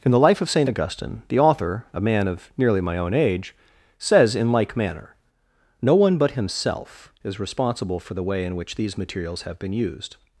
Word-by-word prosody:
In 130 - +4
the 120 - +6
Life 155 +8 +6
of 180 - -1
Saint 150 -4 +3
Augustine, 110 -2 -5
the - - -1
author, 120 - +3
a - - -6
man 105 -2 +1
of 90 -2 -7
nearly 115 -7 +3
my 85 -1 -3
own 90 0 -3
age, 90 0 0 0.5
says 110 - +5
in 115 +1 +1
like 115 -4 +1
manner, - - -5 0.6
"No 135 +6 +4
one 190 -1 +6
but 145 -2 +3
himself 110 -9 -5
is 100 -1 -8
responsible 100 -3 -3
for 90 - -12
the 95 -1 -5
way 95 -1 -2
in 90 0 -5
which 85 -1 -7
these 105 -3 -5
materials 90 -3 -7
have 85 +1 -11
been 95 -1 -7
used." 115 +2 -5
105 Hz, 200 wpm, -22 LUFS, 90-125 Hz, 0.6 s, the